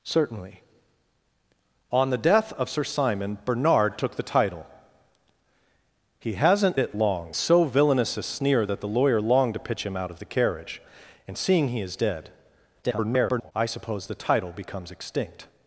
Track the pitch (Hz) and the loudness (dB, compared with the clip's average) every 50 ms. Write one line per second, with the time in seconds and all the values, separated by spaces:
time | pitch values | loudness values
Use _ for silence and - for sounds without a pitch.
0 | _ - - 170 151 - 113 104 90 95 98 - _ _ _ _ _ _ _ _ | _ 0 2 2 2 2 -4 -12 -12 -14 -16 -20 _ _ _ _ _ _ _ _
1 | _ _ _ _ _ _ _ _ _ _ _ _ _ _ _ _ _ _ - 127 | _ _ _ _ _ _ _ _ _ _ _ _ _ _ _ _ _ _ 2 2
2 | 135 135 131 120 107 165 196 220 214 - - - 131 - - 156 139 - - - | 2 2 0 0 4 4 4 4 2 0 -4 -6 -4 -2 -2 -4 -4 -2 -2 0
3 | 139 123 104 98 98 101 104 101 - - 120 120 139 160 160 117 104 107 101 - | 0 0 0 0 -4 -6 -6 -6 -4 -2 -2 0 2 4 4 4 4 2 0 -4
4 | 143 120 - - - - - 139 110 98 90 82 78 - - - _ _ _ _ | -6 -4 -4 -6 -8 0 2 2 2 2 -2 -10 -16 -18 -20 -20 _ _ _ _
5 | _ _ _ _ _ _ _ _ _ _ _ _ _ _ _ _ _ _ _ _ | _ _ _ _ _ _ _ _ _ _ _ _ _ _ _ _ _ _ _ _
6 | _ _ _ _ - 117 101 90 135 170 202 202 208 185 175 139 123 - - 104 | _ _ _ _ -6 -6 -2 2 4 4 4 4 2 0 2 0 -2 -2 0 0
7 | 110 104 95 87 85 82 80 - - - 170 170 170 139 113 135 147 151 135 131 | 2 2 0 -2 -6 -8 -8 -6 2 4 4 4 4 4 4 4 4 4 4 2
8 | 117 - - 107 95 - - - 135 143 139 120 107 98 101 - - 104 107 120 | 2 0 -4 -6 -8 -8 -6 -2 0 2 2 2 2 0 -2 -4 -4 -2 0 2
9 | 135 143 120 107 107 113 127 131 131 120 104 113 - - 113 - - 101 95 92 | 2 4 2 2 2 4 4 4 4 2 -2 -6 -4 -6 -6 -4 -4 -6 -4 -4
10 | 92 87 87 - - - - 127 123 110 87 80 82 - - - - - - - | -6 -6 -8 -12 -14 -4 0 2 2 2 0 -4 -10 -14 -16 -16 -18 -20 -20 -20
11 | - - - _ _ - 95 - - - 185 170 147 127 120 117 98 92 - - | -20 -20 -20 _ _ -12 -10 -6 0 2 2 2 2 0 -2 -4 -4 -6 -2 0
12 | 117 107 90 80 - - - _ _ _ _ _ _ _ _ _ _ 120 120 110 | 0 0 0 -2 -8 -14 -20 _ _ _ _ _ _ _ _ _ _ -2 -2 0
13 | 107 110 123 131 120 95 127 117 - - _ 107 113 117 - 110 - - 110 101 | -2 0 2 2 2 2 0 -2 -4 -6 _ -2 -2 -2 -4 -8 -6 -6 -6 -6
14 | - - 101 - - - 139 113 95 90 87 98 92 - - 95 87 82 90 _ | -6 -8 -10 -6 0 0 0 2 0 -4 -10 -10 -10 -8 -10 -10 -10 -10 -14 _
15 | - - - 143 117 - - - - - _ _ _ | -14 -6 -4 -6 -6 -6 -10 -20 -20 -20 _ _ _